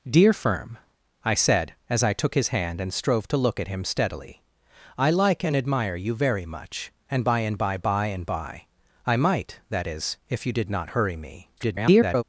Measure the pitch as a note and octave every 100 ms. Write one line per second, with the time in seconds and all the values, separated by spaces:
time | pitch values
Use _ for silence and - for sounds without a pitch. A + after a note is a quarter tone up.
0 | B2+ D3 G#3 - A#2 F2+ A2+ A#2 _ _
1 | _ _ A#2 G#2+ - G2 D#2+ - _ A#2+
2 | A2+ G2 - C#3+ A#2+ A2 E2+ F2 F#2+ -
3 | - A#2 - C#3+ B2 - F#2 F#2+ F#2 -
4 | G#2+ D2+ C2 - _ _ _ - - -
5 | C#3 F3 G3 F3+ E3+ C#3+ C3 C3+ G#2+ F2
6 | G2+ A2+ C3+ G2+ E2 D#2+ - - - _
7 | _ C3 A#2+ A#2 A2 G#2 G2+ F#2+ G#2+ G2+
8 | G#2 F#2 F2 F2 D#2+ - - _ _ _
9 | - A#2+ D#3+ D#3+ - - _ G2 F2+ D#2+
10 | - - _ B2 B2+ A#2 G2+ F#2+ E2+ B2
11 | G2+ E2 D2 A1+ - _ A#2 F#2 A2+ G3+
12 | G2+ A#2+